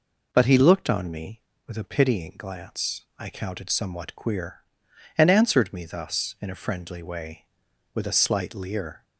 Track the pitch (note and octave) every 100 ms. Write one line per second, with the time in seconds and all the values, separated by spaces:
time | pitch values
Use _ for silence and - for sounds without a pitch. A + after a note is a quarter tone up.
0 | _ _ _ B2+ A#2 C3 C#3+ F#3+ - G2
1 | F2+ D#2+ E2 A2+ _ _ - A2 G2+ -
2 | C3+ G#2 E2 - G2 F#2 F2+ - - -
3 | _ _ G2+ - G2 F#2 G2+ - G2 F2
4 | E2 - A#2+ G2+ F2 - _ _ _ _
5 | - - D#3+ G3+ A3+ - G2+ F#2 E2 E2+
6 | D#2+ - - - F#2+ F#2 - F#2 F2 F2
7 | E2 F2 D#2+ D#2 _ _ _ _ _ A#2+
8 | G#2 - - G2+ F#2+ G#2+ F#2 G#2 D#2+ -
9 | _